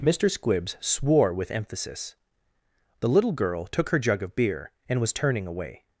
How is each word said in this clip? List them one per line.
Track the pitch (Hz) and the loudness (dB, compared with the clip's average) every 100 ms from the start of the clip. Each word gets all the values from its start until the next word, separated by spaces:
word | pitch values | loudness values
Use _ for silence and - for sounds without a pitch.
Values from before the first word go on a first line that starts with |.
Mister | 139 - 202 | 2 2 0
Squibbs | - 120 92 90 - | 0 0 0 -2 -8
swore | - - 135 156 98 | -4 0 4 6 4
with | 90 95 | 2 -4
emphasis. | 110 107 - - - - _ _ _ _ _ _ _ _ _ | -4 -6 -10 -10 -10 -14 _ _ _ _ _ _ _ _ _
The | 113 | 2
little | 160 233 | 4 2
girl | 139 95 87 87 | 0 -2 -2 -4
took | - - | -4 0
her | 156 | 0
jug | 120 101 | 0 0
of | 92 | -2
beer | - 113 78 - _ - | 0 0 -2 -10 _ -4
and | 127 | -2
was | 113 | -2
turning | - 143 117 | 0 0 0
away. | 92 87 76 - _ _ | -4 -6 -8 -10 _ _